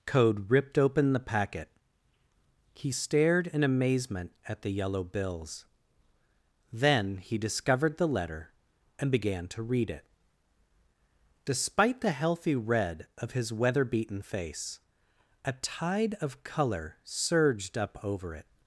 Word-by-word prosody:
Code 110 -7 +4
ripped 140 +3 +4
open 140 0 +5
the 130 - +2
packet. 105 -4 -3 1.0
He 140 - -5
stared 155 +7 +3
in 150 -3 0
amazement 130 -9 +1 0.2
at 105 - -8
the 100 - -3
yellow 95 -1 -2
bills. 90 -3 -6 1.1
Then 115 -7 +3
he 95 +5 -4
discovered 130 +8 +1
the 175 - +3
letter 85 - -4 0.5
and 140 -1 0
began 100 -8 0
to 115 +3 -8
read 115 -2 0
it. - - -9 1.4
Despite 200 - +2
the 210 - +3
healthy 165 0 0
red 110 -8 0
of 120 0 -7
his 120 -3 -3
weather 125 +4 +3
beaten 110 -4 -3
face, 90 -7 -7 0.7
a 135 - -1
tide 195 - -1
of 140 -3 -6
color 110 - -2
surged 135 - +2
up 105 +1 -5
over 95 -5 -5
it. 75 - -17
120 Hz, 130 wpm, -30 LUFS, 100-145 Hz, 1.4 s, open